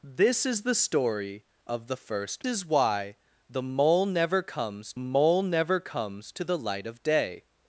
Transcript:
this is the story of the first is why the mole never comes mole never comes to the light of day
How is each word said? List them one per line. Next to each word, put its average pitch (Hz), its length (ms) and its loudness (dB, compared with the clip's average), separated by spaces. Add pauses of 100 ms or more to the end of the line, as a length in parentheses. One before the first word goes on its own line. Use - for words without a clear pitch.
this 185 440 2
is 220 160 -2
the 247 100 0
story 107 720 0 (220)
of 117 180 -4
the 127 100 -4
first 101 520 -6
is 226 180 -2
why 110 520 2 (320)
the 127 140 -4
mole 147 440 4
never 180 360 0
comes 107 560 -6
mole 143 460 4
never 175 360 0
comes 104 540 -6
to - 100 -8
the 170 160 -2
light 101 280 -4
of 117 180 -12
day 117 400 0 (240)